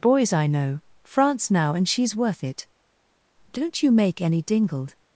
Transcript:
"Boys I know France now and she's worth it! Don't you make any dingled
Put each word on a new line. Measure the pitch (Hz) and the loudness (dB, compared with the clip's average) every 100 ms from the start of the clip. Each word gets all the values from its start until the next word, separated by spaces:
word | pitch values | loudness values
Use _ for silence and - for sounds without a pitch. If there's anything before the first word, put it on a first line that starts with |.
"Boys | 240 269 226 | 4 2 2
I | 165 151 | 0 0
know | 147 139 143 _ _ | 0 -2 -6 _ _
France | _ - 277 277 - | _ 0 0 0 0
now | 190 151 | 2 2
and | 170 185 | 0 -2
she's | - 247 | -2 -2
worth | 214 240 180 | -2 -4 -4
it! | 131 - - _ _ _ _ _ _ _ _ | -8 -10 -16 _ _ _ _ _ _ _ _
Don't | - 330 - | -8 -6 0
you | 294 | 4
make | 226 196 - | 4 2 0
any | 170 165 | -2 -2
dingled | - 220 208 135 135 _ _ | 0 0 0 -4 -8 _ _